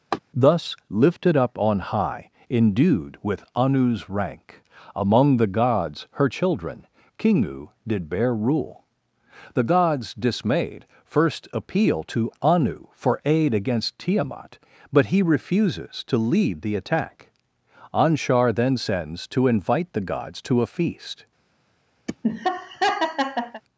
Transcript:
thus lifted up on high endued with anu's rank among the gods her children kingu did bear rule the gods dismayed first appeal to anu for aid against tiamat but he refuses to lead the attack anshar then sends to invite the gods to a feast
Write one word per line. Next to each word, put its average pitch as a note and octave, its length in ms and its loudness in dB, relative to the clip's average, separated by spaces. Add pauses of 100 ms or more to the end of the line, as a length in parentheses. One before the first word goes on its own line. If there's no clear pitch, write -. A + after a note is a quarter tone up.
(320)
thus C#3 420 2 (140)
lifted D#3 480 2
up B2+ 220 0
on F#3 200 2
high C#3+ 520 -6 (180)
endued A2+ 720 2
with G2+ 220 -4 (120)
anu's B2+ 540 0
rank F#2 540 -8 (320)
among B2 420 4
the A2+ 100 4
gods G2 680 -2
her C#3+ 140 2
children F#2+ 640 -4 (320)
kingu F2 480 0 (180)
did G2+ 220 -4
bear G#2+ 260 -2
rule A2+ 520 -4 (680)
the B2+ 100 0
gods D#3 500 0
dismayed G#2+ 720 -4 (200)
first - 460 0
appeal B2 520 -2
to - 280 -4 (100)
anu D3+ 540 0
for A#2+ 300 -2
aid D3+ 280 2
against A2 460 -4
tiamat - 580 -6 (360)
but C3+ 140 6
he F3 140 2
refuses E3 840 0
to B2 100 0
lead A2+ 440 0
the G#2 140 -4
attack - 560 -6 (600)
anshar B2 640 2
then B2 220 2
sends E2+ 500 -6
to C3 200 2
invite B2 440 0
the G#2+ 100 -4
gods E2+ 420 -8
to A#2+ 180 2
a A2+ 60 0
feast - 580 -8 (2500)